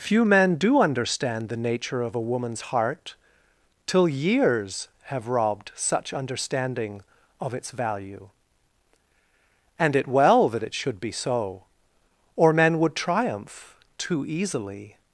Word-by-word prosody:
Few 225 +3 +3
men 190 -3 +6
do 240 - +4
understand 120 - 0
the 120 - -7
nature 120 +3 -3
of 120 0 -5
a - - -1
woman's 120 0 -4
heart, - - -3 0.7
till 185 -2 +4
years 135 - 0 0.2
have 130 -5 -7
robbed 110 -4 -1
such - - -1
understanding 130 -5 -4 0.4
of - - -5
its - - -8
value. 100 -2 -7 1.5
And 160 -3 +2
it 135 +1 +2
well 190 - +6
that 115 -2 -5
it - - -8
should 125 -9 -4
be 115 - -6
so, 100 -8 -4 0.7
or 160 -1 +6
men 160 0 +5
would 160 -2 +1
triumph 220 +7 -3 0.2
too 160 -7 -3
easily. 105 - -6
125 Hz, 130 wpm, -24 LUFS, 110-165 Hz, 1.5 s, men